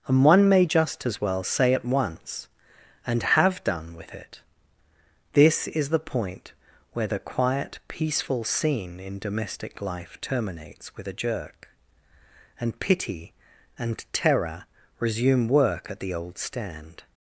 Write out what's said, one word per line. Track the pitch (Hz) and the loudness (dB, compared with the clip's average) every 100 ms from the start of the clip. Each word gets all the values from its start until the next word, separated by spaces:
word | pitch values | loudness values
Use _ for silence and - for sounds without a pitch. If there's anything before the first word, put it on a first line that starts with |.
| - | 2
And | 131 | 6
one | 139 190 196 | 8 8 8
may | 190 | 6
just | 175 160 160 - | 6 2 2 -2
as | 127 - | -4 -2
well | 101 95 | -2 -2
say | 92 - 127 | -2 2 2
at | 127 | 2
once | 123 135 104 82 - - - _ _ - - _ - | 2 0 0 -6 -12 -14 -14 _ _ -20 -20 _ -2
and | 120 | -2
have | - 156 185 175 | 2 2 2 0
done | - 85 82 | -4 -2 -6
with | 82 - | -12 -12
it | 85 - - _ _ _ _ _ _ _ _ _ 143 | -14 -16 -20 _ _ _ _ _ _ _ _ _ 6
this | 156 - - | 6 6 -4
is | 156 143 | -4 0
the | 156 | -2
point | - 127 98 90 - _ _ _ _ | 0 -2 -2 -6 -16 _ _ _ _
where | - 107 | -4 -2
the | 104 | -2
quiet, | - - 127 139 143 - _ | -4 0 2 0 -4 -12 _
peaceful | - 156 - - 127 | -4 -2 -2 -2 -4
scene | 110 - 156 127 90 87 | -2 -2 0 0 -4 -10
in | 95 98 | -8 -6
domestic | 101 104 110 - 110 - | -4 -2 -4 -8 -12 -6
life | 98 90 87 - | -6 -4 -8 -14
terminates | - 127 107 82 78 - - - | -4 -2 -2 -6 -14 -16 -16 -10
with | 98 | -10
a | |
jerk, | 92 120 104 76 _ - _ _ _ _ _ _ - - - | -6 -4 -4 -6 _ -20 _ _ _ _ _ _ -20 -20 -4
and | 120 - | -4 -4
pity | - 180 - 85 82 _ _ _ _ - | 0 0 0 -10 -12 _ _ _ _ -8
and | 117 113 - | -6 -6 -6
terror | - 165 131 82 82 - _ _ _ | -2 2 2 0 -6 -16 _ _ _
resume | 117 110 127 131 113 | -2 2 2 2 2
work | 143 117 85 - | 2 2 0 -8
at | 101 | -8
the | 95 | -4
old | 85 87 - | -4 -6 -10
stand. | - 123 101 78 78 85 _ _ | -8 -6 -8 -8 -14 -18 _ _